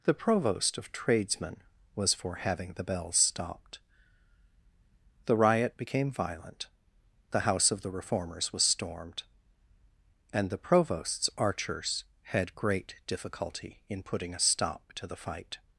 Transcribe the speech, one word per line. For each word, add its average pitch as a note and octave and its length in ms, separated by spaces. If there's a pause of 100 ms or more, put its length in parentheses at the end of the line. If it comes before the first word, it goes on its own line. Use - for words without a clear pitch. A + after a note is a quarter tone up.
The D#3 120
provost E3 640
of - 120
tradesmen F#2+ 640 (380)
was G2+ 200
for F2 220
having F2+ 360
the G2 100
bells F2 340
stopped; - 640 (1500)
the A#2 100
riot A2+ 400
became C3+ 320
violent; F2 600 (600)
the G#2 120
house G2+ 300
of G2+ 120
the G2 100
Reformers F2 600
was G2 100
stormed; E2+ 600 (1080)
and G2+ 180
the F#2+ 80
provost's - 800
archers - 680 (160)
had F#2+ 340
great G2 520
difficulty - 840
in G2 120
putting F2+ 320
a F#2 60
stop - 540
to - 140
the E2+ 100
fight. - 420 (180)